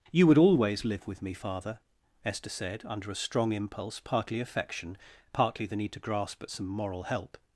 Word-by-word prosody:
"You 180 +2 +8
would 155 -1 +10
always 135 - +7
live 105 -4 -3
with 100 - -8
me, 95 -1 -5
father?" 105 +4 -7 0.5
Esther - - -4
said, - - -6
under 105 -1 -7
a - - -8
strong 115 +2 +1
impulse 105 0 -5
partly 115 0 -2
affection, 95 -6 -5 0.4
partly 110 - +2
the 105 - -7
need 105 0 -3
to - - -10
grasp 105 -2 -4
at - - -11
some 95 - -6
moral 95 -2 -5
help. - - -5
105 Hz, 190 wpm, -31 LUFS, 100-115 Hz, 0.5 s, would